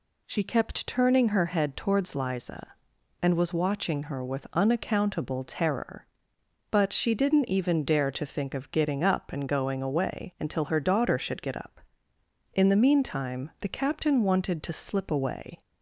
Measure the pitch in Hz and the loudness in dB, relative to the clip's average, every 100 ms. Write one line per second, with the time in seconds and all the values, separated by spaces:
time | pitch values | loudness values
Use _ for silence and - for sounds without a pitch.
0 | _ _ _ - 196 233 226 - - - | _ _ _ -4 0 0 0 -4 -4 0
1 | 254 262 233 202 170 170 147 - - 196 | 4 4 4 2 0 0 0 -2 0 0
2 | 180 139 131 127 - - - - _ _ | 0 -4 -4 -6 -8 -12 -14 -20 _ _
3 | _ _ 175 170 175 170 185 202 - 143 | _ _ 2 2 2 0 -2 -2 -2 -4
4 | 147 135 127 135 - 160 214 233 - 208 | -4 -6 -4 -6 -2 2 2 2 0 0
5 | 208 180 123 131 131 - 165 139 - - | 0 -2 -2 -4 -4 -2 0 0 -6 -14
6 | _ _ _ _ _ _ _ 208 196 - | _ _ _ _ _ _ _ 2 2 0
7 | 226 220 285 294 - 190 180 165 143 151 | 0 2 4 4 2 0 2 0 2 2
8 | 139 - 143 - 139 139 135 160 151 143 | 2 -2 -6 -4 -4 -6 -2 0 0 2
9 | 180 170 - 139 139 143 135 135 135 147 | 2 0 -4 -6 -2 0 0 -2 -2 -2
10 | 190 - - _ 156 - 147 160 143 202 | -2 -4 -12 _ -4 -2 0 0 2 2
11 | 233 131 - 135 135 - - - - _ | 2 0 -2 -6 -6 -8 -12 -18 -20 _
12 | _ _ _ _ _ - 190 196 254 285 | _ _ _ _ _ 2 4 6 6 4
13 | 262 139 131 127 135 _ 202 - 269 320 | 2 -4 -4 -6 -8 _ -8 -2 -2 0
14 | 302 269 196 185 185 165 - 160 - 196 | 0 2 4 2 0 -4 -4 -6 -4 -4
15 | - 147 131 - - - _ _ | -2 -2 -2 -6 -12 -16 _ _